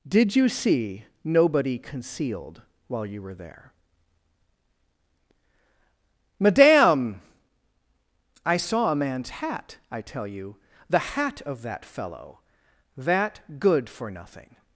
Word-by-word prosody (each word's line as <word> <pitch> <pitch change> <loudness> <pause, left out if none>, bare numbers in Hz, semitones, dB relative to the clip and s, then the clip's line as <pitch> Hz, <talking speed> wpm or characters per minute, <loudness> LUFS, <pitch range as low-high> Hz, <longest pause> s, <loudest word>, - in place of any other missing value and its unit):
"Did 210 0 +3
you 260 -1 +5
see 110 - -2 0.2
nobody 155 -5 +2
concealed 125 - -9 0.2
while 110 +1 -6
you 105 0 -11
were 95 0 -13
there?" 85 -4 -19 2.7
"Madame!" 205 - +7 1.2
"I 170 +1 +2
saw 225 +6 0
a 145 -1 -1
man's 130 -3 -4
hat, 315 0 -8
I 115 -2 -8
tell 105 - -10
you, 100 0 -12 0.3
the 175 -1 0
hat 285 -2 -3
of 135 -5 -9
that 115 -2 -10
fellow, - - -12 0.6
that 175 0 -2
good 155 - +2
for 115 +1 -11
nothing!" 90 -3 -18
135 Hz, 110 wpm, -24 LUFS, -, 2.7 s, Madame